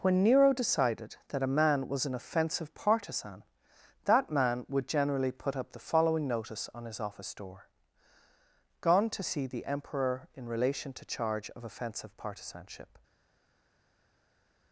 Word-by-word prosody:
When 185 0 +4
Nero 275 +5 +8
decided 120 - +1
that 140 -2 -3
a 135 +1 +1
man 150 -3 +4
was 140 0 -1
an 130 - -3
offensive 160 +4 -2
partisan, 220 +2 -1 0.6
that 265 - +5
man 125 -4 +1
would 135 -1 -1
generally 140 -3 +1
put 135 +2 -4
up 130 - -6
the - - -14
following 160 -2 +3
notice 115 -3 -3
on 120 0 -10
his 115 0 -8
office 105 -3 -6
door: 95 -2 -13 1.1
"Gone 195 +7 +5
to - - -4
see 145 -6 -2
the 125 -2 -6
Emperor 135 -2 -2
in 125 -3 -11
relation 130 +4 -1
to - - -13
charge 110 -2 -3
of 120 - -15
offensive 115 0 -8
partisanship. - - -11
135 Hz, 145 wpm, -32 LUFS, 120-160 Hz, 1.1 s, Nero